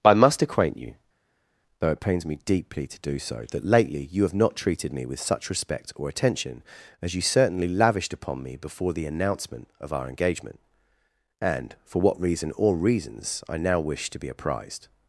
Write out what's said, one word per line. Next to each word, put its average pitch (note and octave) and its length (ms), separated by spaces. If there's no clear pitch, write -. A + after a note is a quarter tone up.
"I G#2 120
must B2+ 260
acquaint F#2+ 360
you, A#1 180
though D#2+ 100
it D2 80
pains F2+ 260
me D2+ 200
deeply D#2+ 420
to - 140
do C#2+ 180
so, A1+ 320
that - 140
lately F#2 400
you F2+ 180
have F2 120
not G#2+ 200
treated D#2+ 380
me C2 120
with C2 140
such - 300
respect - 480
or C#2+ 120
attention C#2 540
as F2 100
you F#2 80
certainly F2+ 460
lavished G2+ 460
upon C2 280
me B1+ 140
before E2+ 380
the D#2+ 140
announcement E2 600
of D2 120
our C2 160
engagement, - 520
and C2+ 340
for - 160
what F#2+ 200
reason E2 320
or G2 240
reasons D#2+ 720
I E2 80
now F2 240
wish D2+ 300
to - 80
be C#2+ 100
apprised. - 580